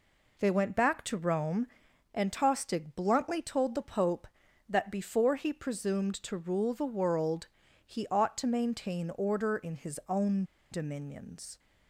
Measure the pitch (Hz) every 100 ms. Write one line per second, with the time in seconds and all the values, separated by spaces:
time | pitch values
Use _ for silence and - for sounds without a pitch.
0 | _ _ _ _ 202 185 196 196 254 320
1 | - 202 170 165 156 190 247 _ _ _
2 | _ - 196 - 269 262 - 170 151 -
3 | 185 254 262 339 - 269 262 233 - -
4 | 180 175 - _ _ _ - 196 202 202
5 | - 226 240 277 311 285 - 214 196 196
6 | 196 196 - 185 170 185 226 233 285 214
7 | 180 165 160 165 - _ _ _ _ -
8 | 208 196 214 - 254 240 240 233 - 175
9 | 170 - 196 208 214 214 170 160 160 147
10 | - 196 202 196 185 _ _ 175 151 143
11 | 143 139 - 170 - - _ _